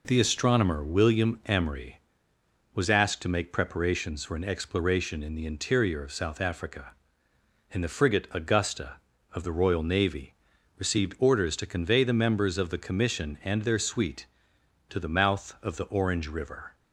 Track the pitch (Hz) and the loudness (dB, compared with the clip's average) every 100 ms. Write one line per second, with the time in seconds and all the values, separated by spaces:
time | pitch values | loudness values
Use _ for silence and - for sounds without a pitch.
0 | - 127 107 - 127 120 98 76 73 90 | 2 2 2 2 4 4 4 0 0 4
1 | 113 113 113 113 - 95 82 67 64 - | 4 6 2 -2 0 0 0 -4 -12 -18
2 | _ _ _ _ _ _ _ - 92 104 | _ _ _ _ _ _ _ -4 4 4
3 | 101 - 92 87 85 - 87 85 87 90 | 4 0 -2 -2 -2 -4 -2 0 0 0
4 | - 76 - 80 95 90 - 92 87 92 | -4 -8 -8 -6 -6 -6 -4 -2 0 0
5 | - 78 76 80 80 78 - 127 104 73 | 0 -6 -6 -6 -6 -8 -2 0 2 -2
6 | 71 - 85 76 92 85 76 76 69 _ | -8 -6 -8 -4 -6 -4 -10 -12 -18 _
7 | _ _ _ _ _ _ _ 98 82 - | _ _ _ _ _ _ _ -6 -6 2
8 | 143 98 - 87 80 107 101 - 69 - | 4 4 -2 -8 2 2 2 -6 -12 -16
9 | _ _ _ - 87 82 92 85 80 95 | _ _ _ -8 -4 2 4 4 2 2
10 | 98 - 65 _ _ _ _ _ - 107 | 2 -2 -14 _ _ _ _ _ -2 0
11 | 95 - 127 120 85 - 95 92 85 120 | 0 2 4 4 2 -2 -6 -4 2 2
12 | 127 117 113 104 101 90 90 87 - 95 | 4 2 2 2 0 0 -4 -4 -4 0
13 | 120 - 76 73 95 104 110 110 - - | 0 -2 -6 -8 -4 -2 0 -2 -2 -2
14 | 87 - - _ _ _ _ _ _ 98 | -2 -4 -20 _ _ _ _ _ _ -8
15 | 82 87 98 98 - - 107 85 - 101 | -2 2 2 0 -6 -8 -8 -6 -4 0
16 | 92 87 78 78 73 - - _ _ | 0 0 -4 -8 -8 -12 -16 _ _